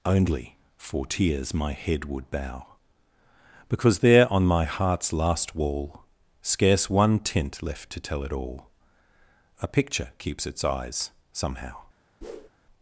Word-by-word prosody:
Only, 90 -8 +1 0.2
for 70 - -6
tears 70 - -1
my 75 -3 -2
head 75 +1 -3
would 65 -2 -9
bow, 65 -3 -9 0.9
Because 115 -7 +3
there 120 -1 +9
on 95 -1 +4
my 85 -2 +3
heart's 90 +1 -1
last 80 0 0
wall, 70 -2 -4 0.4
Scarce 100 +1 +4
one 105 +2 +4
tint 95 -8 -3
left - - -9
to - - -8
tell 70 - -6
it 70 - -7
all, 65 -1 -9 0.9
A - - -3
picture - - -1
keeps - - -6
its - - -6
eyes, 65 -3 -3 0.2
somehow. 65 +1 -7
80 Hz, 130 wpm, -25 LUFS, 70-95 Hz, 0.9 s, there